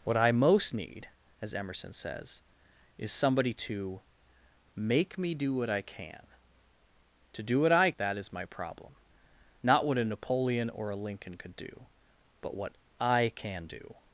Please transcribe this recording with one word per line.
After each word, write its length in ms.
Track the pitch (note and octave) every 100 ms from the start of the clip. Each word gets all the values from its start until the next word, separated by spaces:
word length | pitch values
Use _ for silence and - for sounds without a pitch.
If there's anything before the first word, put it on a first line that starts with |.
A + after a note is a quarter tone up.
"What 140 | - A2+
I 140 | A#2
most 420 | A#2+ C#3 G3+ -
need," 340 | A2+ E2 G#2+ - _ _ _
as 120 | A2
Emerson 400 | G2 G2 F2+ F#2
says, 480 | - - - - - _ _ _ _ _ -
"is 140 | G#2+
somebody 420 | - C#3 C3 B2+
to 480 | A2 - G#2 F#2+ F#2+ _ _ _ _ _ _ _
make 420 | - G#2+ B2+ F#3 -
me 160 | F3
do 220 | D#3 C#3
what 140 | C3 A#2
I 120 | G2+
can." 460 | - - E2 - - - _ _ _ _ _ _ _ _ _
To 100 | -
do 180 | G#2+ B2+
what 100 | D#3+
I 200 | E3+ F#3 -
that 200 | G2+ G2+
is 140 | F#2+
my 140 | F2+
problem; 480 | F2+ - E2+ - - - _ _ _ _ - _
not 220 | B2 C#3
what 120 | D3 B2+
a 80 |
Napoleon 640 | A2+ G#2+ - C3 C3 A#2+ A#2
or 200 | - G#2+
a 40 |
Lincoln 420 | G2+ G#2 G2+ - F2
could 180 | F#2
do, 300 | - - - - _ _ _ _ _
but 140 | -
what 180 | G2 G2 - _ _
I 320 | A#2+ B2 A#2
can 300 | - G#2+ F#2
do. 300 | E2 - - - _